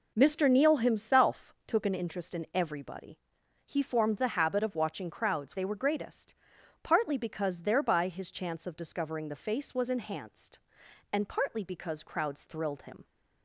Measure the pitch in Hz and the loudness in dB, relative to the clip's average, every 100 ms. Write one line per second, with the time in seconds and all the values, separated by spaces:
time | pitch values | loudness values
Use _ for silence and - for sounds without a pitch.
0 | _ 214 294 - 285 254 311 294 240 220 | _ 4 4 6 6 8 6 6 2 0
1 | - 262 175 - - _ - 220 196 185 | 4 4 4 2 -16 _ -2 0 0 -2
2 | 175 180 - 170 160 185 160 147 135 127 | -2 -4 -6 -6 -4 -2 -2 -4 -8 -12
3 | - - _ _ _ _ _ 285 269 240 | -14 -20 _ _ _ _ _ -2 2 4
4 | 214 208 254 - 160 196 214 160 156 - | 4 2 0 2 2 2 0 0 -2 -2
5 | 180 - 214 160 143 - 190 208 277 311 | -8 -2 -2 -2 -4 -6 -4 0 -2 -2
6 | - - - _ _ - - _ - 359 | -6 -12 -14 _ _ -20 -20 _ 2 4
7 | 453 269 226 - 202 175 170 240 254 175 | 4 -2 -2 -2 -2 0 0 2 2 2
8 | 180 170 180 - 180 165 - 156 170 - | 0 -4 -8 -6 -6 -4 -6 -8 -8 -4
9 | 151 160 156 147 - 233 - 247 247 254 | -4 -4 -6 -6 -4 -4 -4 -4 -2 -2
10 | 196 170 113 - - - _ _ - - | -4 -8 -8 -10 -12 -12 _ _ -20 -20
11 | _ 202 208 - 554 226 185 180 175 156 | _ -2 -2 -2 -2 -2 -6 -8 -6 -8
12 | - 175 151 143 - 156 160 143 - - | -6 -4 -2 -4 -10 -4 -4 -4 -12 -18
13 | - _ _ _ | -20 _ _ _